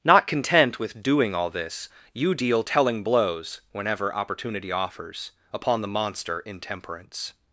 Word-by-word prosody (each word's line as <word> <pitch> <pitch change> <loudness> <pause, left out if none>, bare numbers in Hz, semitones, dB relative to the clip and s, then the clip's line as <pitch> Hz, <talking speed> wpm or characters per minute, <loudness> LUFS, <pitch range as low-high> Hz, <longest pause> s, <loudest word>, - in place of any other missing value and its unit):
Not 200 - +9
content 145 -4 +5
with 110 -1 -7
doing 135 -8 +3
all 85 0 -1
this, 80 0 -5 0.3
you 160 +11 +1
deal 120 -7 +2
telling 120 -4 +2
blows, 85 -10 +1
whenever 100 0 -2
opportunity 100 -1 -5
offers, 95 0 -5 0.2
upon 120 -3 0
the 100 - -5
monster 100 -5 -2
Intemperance. 90 -3 -9
105 Hz, 135 wpm, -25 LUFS, 95-120 Hz, 0.3 s, Not